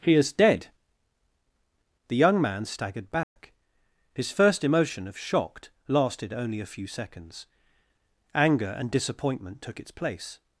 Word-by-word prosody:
"He 165 -2 +6
is 145 -1 +4
dead!" 210 +6 +5 1.4
The - - -4
young 170 +8 +6
man 110 -7 -1
staggered 95 -2 -8
back. 165 0 -6 0.6
His 130 - -4
first 200 -3 +5
emotion 145 - +1
of 100 - -14
shocked - - -3 0.2
lasted 130 -6 0
only 110 -2 -5
a 105 -1 -10
few 100 -1 -10
seconds. 95 -7 -12 0.9
Anger 145 -9 +3
and 120 +3 -6
disappointment 130 -6 -3
took - - -12
its - - -15
place. - - -7
130 Hz, 135 wpm, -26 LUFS, 105-155 Hz, 1.4 s, He